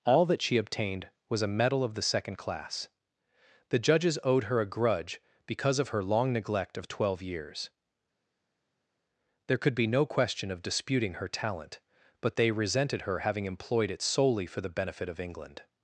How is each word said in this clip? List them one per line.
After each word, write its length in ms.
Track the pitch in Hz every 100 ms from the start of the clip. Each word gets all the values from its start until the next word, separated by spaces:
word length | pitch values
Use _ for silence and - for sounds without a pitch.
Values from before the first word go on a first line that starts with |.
All 220 | - 139
that 160 | 175 165
she 160 | - 120
obtained 520 | 110 - 104 95 - _ _
was 140 | 113
a 40 | 104
medal 360 | 104 123 135
of 100 | 123
the 80 | 107
second 360 | - 160 - 98
class. 520 | - 82 - - - _ _ _ _ _ _ _ _
The 100 | 127
judges 380 | 113 160 175 151
owed 220 | 135 131
her 140 | 107 123
a 60 |
grudge 560 | 104 110 117 92 85 - _ _
because 320 | - 117 139 131
of 120 | 131
her 140 | 107
long 300 | 95 107 131
neglect 440 | 120 98 104 87 -
of 100 | 87
twelve 340 | - 104 92
years. 480 | 92 85 76 76 - _ _ _ _ _ _ _ _ _ _ _ _ _ _ _ _ _ -
There 100 | 131
could 180 | 147 120
be 120 | 110
no 180 | 127 151
question 460 | - 120 - 98
of 100 | 90
disputing 540 | 98 - - 131 104 85
her 120 | 95
talent, 520 | - 113 90 78 - _ _ _ _
but 160 | 117 -
they 160 | 113
resented 500 | 110 104 117 139 110
her 180 | - 90
having 260 | 107 104 98
employed 440 | 92 - 117 104
it 120 | 95
solely 440 | - - 135 110 87
for 140 | -
the 100 | 92
benefit 380 | 85 92 - 87
of 140 | 85
England. 420 | 90 80 73 71 - _